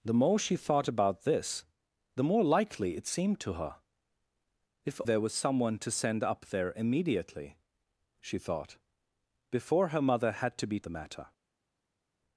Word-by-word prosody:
The 115 +2 0
more 190 - +6
she 190 - +1
thought 145 -4 +1
about 100 -4 +1
this - - 0 0.5
the 130 - 0
more 205 +11 +5
likely 150 - +2
it - - -9
seemed 190 +3 0
to 100 - -4
her. 80 -4 -7 1.1
If - - -6
there 110 -2 +2
was 110 0 -1
someone 120 -2 +1
to 120 - -5
send 110 -3 +1
up - - -2
there 90 -2 -2
immediately, 115 - -1 0.6
she - - -5
thought, - - -6 0.7
before 160 +10 +2
her 160 -2 0
mother 120 -4 +3
had 125 +4 -3
to - - -2
be 105 -1 -3
the - - -10
matter. 80 -3 -10
120 Hz, 155 wpm, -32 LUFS, 105-155 Hz, 1.1 s, more